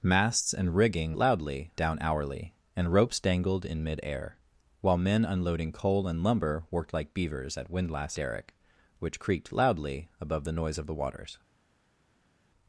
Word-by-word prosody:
Masts 95 +5 +5
and 90 -3 -1
rigging 95 -7 +4
loudly 80 - +1
down 80 -2 0
hourly, 75 -4 -2 0.2
and 85 -1 0
ropes 110 +4 +6
dangled 95 0 +1
in 80 -1 -4
mid 80 -2 -3
air, 70 -2 -7 0.4
while 95 -2 +4
men 100 +6 +3
unloading 85 -4 -1
coal 100 -1 +1
and 85 0 -2
lumber 80 -8 +2
worked 85 -1 -3
like 75 -1 -3
beavers 75 -8 -4
at - - -8
windlass 85 -5 -3
derrick, - - -5 0.4
which - - -5
creaked - - -2
loudly 75 +2 +1
above 75 -1 -3
the 80 - -3
noise 80 -2 -2
of 75 - -7
the 80 - -5
waters. 75 - -6
85 Hz, 155 wpm, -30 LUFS, 75-95 Hz, 0.4 s, ropes